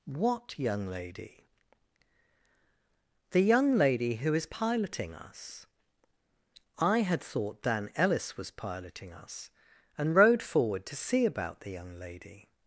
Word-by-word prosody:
"What 235 - -3
young 105 -8 -3
lady?" 90 -1 -12 1.8
"The 180 - +5
young 245 +6 +5
lady 120 - +2
who 150 +7 -1
is 160 0 0
piloting 210 - -3
us." 80 - -15 1.1
I 220 +3 +3
had 180 -7 0
thought 105 0 -6
Dan 110 -4 -2
Ellis - - 0
was - - -9
piloting 90 0 -11
us, - - -13 0.5
and 155 +3 -1
rode 225 +4 +8
forward 100 -4 -1
to 145 - -10
see 250 - +1
about 220 - -4
the 100 - -11
young 90 -1 -13
lady. 100 +4 -16
130 Hz, 130 wpm, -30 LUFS, -, 1.8 s, rode